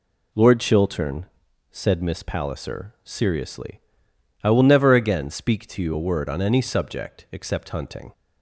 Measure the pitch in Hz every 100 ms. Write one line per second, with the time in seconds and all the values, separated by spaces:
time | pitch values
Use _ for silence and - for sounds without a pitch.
0 | _ _ _ 107 117 120 - 107 98 -
1 | 73 71 90 _ _ _ _ - 107 87
2 | 87 80 - 85 71 65 - 50 104 _
3 | - - 104 80 64 - - - _ _
4 | _ _ _ _ 107 117 131 143 135 123
5 | 107 85 71 - - 107 - - 85 78
6 | 87 85 71 78 98 127 123 101 - 65
7 | 52 - _ - - 92 - 85 69 -
8 | - _ _ _